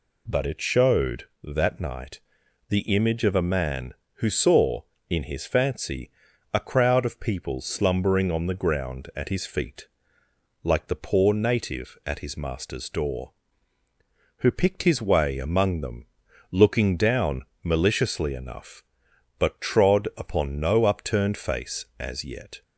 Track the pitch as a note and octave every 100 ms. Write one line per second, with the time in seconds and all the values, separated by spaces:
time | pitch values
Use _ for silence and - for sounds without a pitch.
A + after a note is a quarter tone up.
0 | _ _ - D2 C#2+ D#2 - B2+ C3 G#2
1 | C2 A#1+ - _ D2 D2 F2 - D#2 B1+
2 | B1+ - _ _ _ _ _ G2+ - G2+
3 | A2+ A#2 G#2+ F#2 F2 F#2 D#2 C2 B1+ -
4 | _ _ A2+ - - E3 C#2+ A#1 _ _
5 | _ E2 C#2 D2 - B2+ C3+ B2+ - C2
6 | - _ _ _ _ G#2 - C3 B2 B2+
7 | B2 - - F#2+ - C2 - - F#2+ F#2
8 | F#2+ F#2+ F#2+ E2 F2 F#2 F2 D2 B1+ C2
9 | - - D2+ F#2+ - - A#1+ - - _
10 | _ _ _ _ _ _ E2 D#2 - F2+
11 | - G2 G2 G#2+ A#2 B2 - B1+ - -
12 | - C#2+ D2 - C#2+ C2 - B1+ - E2
13 | D2 B1+ C2 _ _ _ _ _ _ _
14 | _ _ _ _ B2+ - - - F3+ C#3+
15 | G2 F2 D2 C2+ C#2 F2+ G2 E2+ C2+ A#1+
16 | - _ _ - _ F#2 G#2 - G2+ F2
17 | A2 B2 E2+ C2 - _ E2+ D#2+ F#2+ -
18 | - - D2+ B1+ B1+ - - - _ _
19 | _ _ _ _ F2 _ - A2+ G2 G#2
20 | G#2 - - E2+ C#2+ D2 D#2 A2+ A2 -
21 | - G#2 G2+ G#2 - B1+ - - - _
22 | C2 B1 C#2 A#1+ - - _